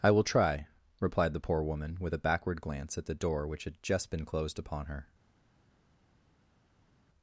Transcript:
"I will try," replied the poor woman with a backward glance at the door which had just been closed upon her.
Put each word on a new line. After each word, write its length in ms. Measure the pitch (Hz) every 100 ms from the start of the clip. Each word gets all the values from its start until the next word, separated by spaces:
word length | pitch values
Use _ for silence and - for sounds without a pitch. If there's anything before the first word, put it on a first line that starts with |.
"I 60 | 104
will 140 | 104
try," 420 | 107 127 90 73 73 _ _ _
replied 340 | 92 - 82
the 60 | 76
poor 220 | - 80
woman 380 | 78 76 76 87
with 140 | 87
a 60 | 80
backward 420 | 85 85 - 82
glance 360 | - 71 71 -
at 80 |
the 100 | -
door 300 | 76 87 76
which 200 | 76 78
had 180 | - -
just 260 | - 95 -
been 140 | 82
closed 340 | 78 80 78 -
upon 280 | - 73
her. 240 | 71 71 - _ _ _ _ _ _ _ _ _ _ _ _ _ _ _ _ _ _ _ _ _